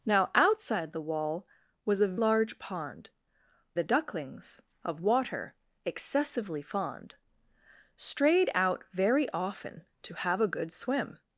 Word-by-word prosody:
Now, 200 -4 +4
outside 380 - +3
the 160 - -5
wall 155 +3 -4 0.4
was 205 -1 +1
a 195 -1 +2
large 220 0 +2
pond, - - -9 0.6
The 170 - 0
ducklings, 285 +6 -2 0.2
of 165 -1 -5
water 245 +6 0 0.3
excessively 240 - +2
fond, 195 +6 -6 0.8
Strayed 330 +6 +4
out 185 0 +2
very 230 +10 +3
often 180 -1 -6 0.2
to - - -6
have 180 +4 -1
a 220 - +5
good 165 -3 -5
swim. 260 +8 -1
200 Hz, 120 wpm, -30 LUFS, 170-250 Hz, 0.8 s, a